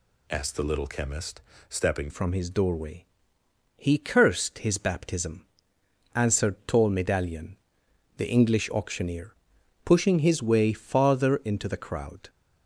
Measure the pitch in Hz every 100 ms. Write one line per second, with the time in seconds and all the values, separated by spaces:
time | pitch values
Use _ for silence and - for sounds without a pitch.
0 | _ _ _ 76 71 - 73 76 69 -
1 | 71 73 - - _ - _ - 87 78
2 | 73 - 90 92 90 98 92 82 78 85
3 | _ _ _ _ _ _ _ _ - 147
4 | - - 175 87 - - 110 92 95 87
5 | - 90 85 82 _ _ _ _ _ _
6 | _ 120 120 - 107 95 - 117 110 92
7 | 90 95 90 80 90 - _ _ _ _
8 | _ - - 120 113 110 - 110 - -
9 | 90 85 92 _ _ _ _ _ - 175
10 | 202 175 160 160 110 113 110 107 - 131
11 | 139 131 135 139 110 101 98 - - 78
12 | 71 - - _ _ _